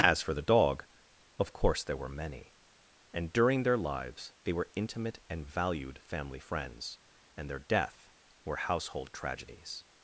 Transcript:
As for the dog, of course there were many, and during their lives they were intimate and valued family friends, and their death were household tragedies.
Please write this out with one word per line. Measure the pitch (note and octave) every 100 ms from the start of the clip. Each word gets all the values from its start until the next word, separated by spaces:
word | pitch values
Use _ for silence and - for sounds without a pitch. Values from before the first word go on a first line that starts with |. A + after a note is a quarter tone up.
As | F2+ D#2+
for | -
the | D2
dog, | D2+ A2+ D2+ C#2 - - - - - -
of | G2+
course | - F#2 D#2+
there | -
were | C#2 C2
many, | C#2 D#2+ B1+ - - - - - - -
and | E3+ E2
during | A#2+ A#2+ C3+
their | B2 B2
lives | D#2+ C2+ B1+ - - -
they | -
were | E2+ -
intimate | - A2 A#2 A2+ - -
and | F2
valued | D2 F2+ F2+ E2 C2+ C2+
family | - E2+ D2 C2+
friends, | - D#2+ C2 A1+ - - - - _ -
and | D2
their | C#2
death | - G#2+ C#2+ - - - _ - -
were | C#2+
household | - F2 - - C2
tragedies. | - C#2+ B1+ A1+ - - - - -